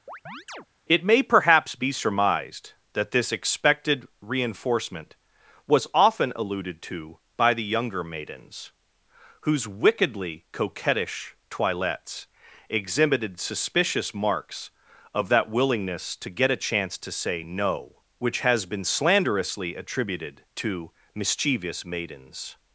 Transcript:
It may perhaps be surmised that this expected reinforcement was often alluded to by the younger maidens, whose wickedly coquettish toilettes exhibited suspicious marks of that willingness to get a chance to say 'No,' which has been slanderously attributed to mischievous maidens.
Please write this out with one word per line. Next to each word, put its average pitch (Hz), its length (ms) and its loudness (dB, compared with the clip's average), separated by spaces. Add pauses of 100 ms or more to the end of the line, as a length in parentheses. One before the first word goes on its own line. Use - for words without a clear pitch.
(880)
It 165 160 2
may 226 180 4
perhaps 170 540 4
be 135 160 -2
surmised 98 800 0 (220)
that 107 180 -2
this 120 180 2
expected - 760 0 (140)
reinforcement 113 920 -2 (520)
was 139 260 6
often 165 400 6
alluded 98 500 -4
to 78 340 -10 (180)
by 120 160 6
the 113 120 -2
younger 104 400 -2
maidens, 76 680 -12 (680)
whose 143 260 0
wickedly 104 880 2
coquettish - 800 -2 (140)
toilettes 90 760 -2 (440)
exhibited 110 680 2
suspicious - 760 -2
marks 101 560 -2 (440)
of 101 140 0
that 110 220 4
willingness 107 680 0
to - 140 -12
get 127 220 0
a - 120 -2
chance 98 360 -2
to 90 120 -10
say 85 320 -4
'No,' 85 600 -4 (180)
which 120 220 -2
has 120 240 2
been 98 180 -6
slanderously 107 880 2
attributed 82 680 -6 (100)
to 90 380 -4 (240)
mischievous 101 680 -2
maidens. 76 720 -10 (160)